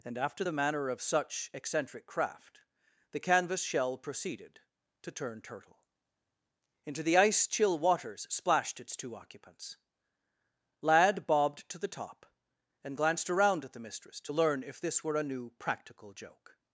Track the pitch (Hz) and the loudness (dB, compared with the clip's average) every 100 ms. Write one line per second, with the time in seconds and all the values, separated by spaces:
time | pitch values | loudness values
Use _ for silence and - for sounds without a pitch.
0 | 123 120 143 - 180 147 143 151 135 123 | -8 -4 -4 -2 -4 0 0 -2 -4 -4
1 | - 160 - - - 135 - 156 135 - | 0 0 0 -10 -10 -10 -4 -4 -4 -12
2 | - - 131 - - _ _ _ _ _ | -8 -4 -4 -4 -20 _ _ _ _ _
3 | _ 147 180 180 175 180 - 151 127 131 | _ -8 4 4 4 -4 -2 0 0 -4
4 | - 139 190 110 85 - _ _ _ _ | -8 -8 -8 -10 -14 -20 _ _ _ _
5 | - - 135 110 - 107 - _ _ _ | -14 -8 -8 -8 -12 -14 -16 _ _ _
6 | _ _ _ _ _ _ _ _ - 147 | _ _ _ _ _ _ _ _ -10 -4
7 | 160 175 214 202 - - 208 165 170 175 | 4 6 6 4 0 2 2 4 2 2
8 | 120 98 - - 180 156 120 - 117 - | -2 -12 -10 -4 2 2 2 -12 -12 -10
9 | 131 104 92 104 - 90 - - _ _ | -10 -12 -16 -20 -20 _ -18 -18 _ _
10 | _ _ _ _ _ _ _ _ 151 160 | _ _ _ _ _ _ _ _ 6 8
11 | 185 190 143 147 147 143 - 170 196 - | 8 4 2 4 4 0 -14 -8 -8 -8
12 | 95 - - _ _ _ _ _ 139 135 | -12 -14 -20 _ _ _ _ _ -10 0
13 | 156 165 - 180 202 180 127 123 113 - | 2 2 -2 4 4 4 -4 -12 -12 -14
14 | - - - 147 160 139 127 131 170 - | -14 -14 -4 2 2 2 -6 -6 -4 -2
15 | 160 151 147 131 120 _ - 113 - - | -2 -2 -2 -6 -8 _ -4 -4 -8 -20
16 | 104 101 101 - - _ _ | -20 -16 -16 -18 -20 _ _